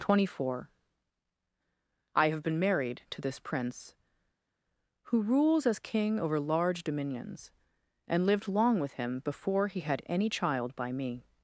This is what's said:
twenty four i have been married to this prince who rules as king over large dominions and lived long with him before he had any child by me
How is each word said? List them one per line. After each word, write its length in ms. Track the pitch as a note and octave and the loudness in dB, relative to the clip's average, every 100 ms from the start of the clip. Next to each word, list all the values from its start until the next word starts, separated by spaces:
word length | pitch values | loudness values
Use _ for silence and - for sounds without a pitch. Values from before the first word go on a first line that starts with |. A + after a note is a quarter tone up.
twenty 420 | - G3+ F#3+ - | 4 2 2 -2
four 280 | C3 B2+ - _ _ _ _ _ _ _ _ _ _ _ _ _ _ | -4 -4 -8 _ _ _ _ _ _ _ _ _ _ _ _ _ _
i 140 | - D#3 | 4 4
have 120 | D#3 | 2
been 160 | D#3 D#3+ | -2 0
married 460 | F#3+ F3 B2+ - _ | 2 2 -2 -6 _
to 100 | - | -6
this 180 | C3+ - | -6 -6
prince 560 | - C#3 B2 - - _ _ _ _ _ _ _ _ _ _ _ | -6 -4 -4 -6 -18 _ _ _ _ _ _ _ _ _ _ _
who 180 | - A#3 | -2 0
rules 440 | G#3 C4 D4+ D#4+ | 2 4 4 4
as 140 | B3 G#3+ | 2 -2
king 400 | - A3 G#3+ A3 | -2 0 0 0
over 220 | E3 D3+ | 0 0
large 420 | D3 D#3+ F3 F3 | 2 2 2 0
dominions 720 | E3 D3 C#3 B2 G#2+ G2 - _ _ _ _ _ | -4 -2 -4 -6 -8 -12 -16 _ _ _ _ _
and 200 | - E3+ | -2 0
lived 240 | F#3 G3+ G3+ | 2 2 0
long 320 | G3 A#3 G#3+ | 2 4 2
with 140 | C#3 | 0
him 260 | - A#2+ B2+ | -4 -4 -2
before 480 | D3 - - G3 G3+ | -4 -4 -2 0 0
he 100 | G3 | -4
had 240 | D3+ C#3 - | -2 -4 -2
any 220 | F3 G#3+ | -2 -2
child 460 | - E3+ C3 A#2+ | -2 0 0 -4
by 160 | - B2 | -6 -6
me 340 | C3 C3 B2 _ _ | -4 -6 -6 _ _